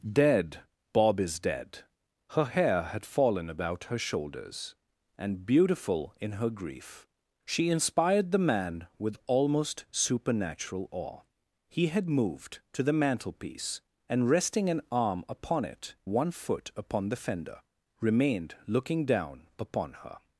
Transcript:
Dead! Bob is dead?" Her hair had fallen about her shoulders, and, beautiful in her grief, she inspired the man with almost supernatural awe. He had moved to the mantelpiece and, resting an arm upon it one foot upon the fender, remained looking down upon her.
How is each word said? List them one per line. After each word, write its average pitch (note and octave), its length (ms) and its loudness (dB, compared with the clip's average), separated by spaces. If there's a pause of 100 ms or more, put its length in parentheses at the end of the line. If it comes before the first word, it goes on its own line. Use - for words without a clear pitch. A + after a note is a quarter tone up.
Dead! A2 580 2 (320)
Bob G#2+ 260 4
is E2 200 -2
dead?" C2+ 440 -4 (480)
Her D#3 140 2
hair A#2+ 360 2
had E2 240 -8
fallen G2+ 460 2
about F2 420 -4
her A#2 60 -4
shoulders, - 760 -6 (420)
and, F#2+ 300 -6
beautiful B2 760 2
in G#2 200 -6
her A#2 100 2
grief, F2 560 -10 (400)
she E3+ 240 0
inspired F3 640 2
the F#3+ 100 4
man F#2 460 0 (100)
with G#2+ 300 -2
almost C#3+ 640 2
supernatural G2 1000 -2
awe. - 320 -8 (480)
He E3+ 180 0
had F3 220 -2
moved A2+ 520 0 (120)
to - 80 -4
the C#3 120 2
mantelpiece A2+ 880 -2 (280)
and, B2 200 2
resting F3+ 420 2
an E3 100 -2 (100)
arm G#2+ 380 2
upon C#3 360 -2
it - 280 -12 (100)
one B2+ 280 0
foot - 460 -4
upon G2+ 320 -2
the A#2+ 80 -2
fender, F2+ 420 -6 (400)
remained A2+ 560 2 (120)
looking C3 360 0
down E2 440 0 (120)
upon D#2+ 320 -4 (120)
her. - 160 -14 (200)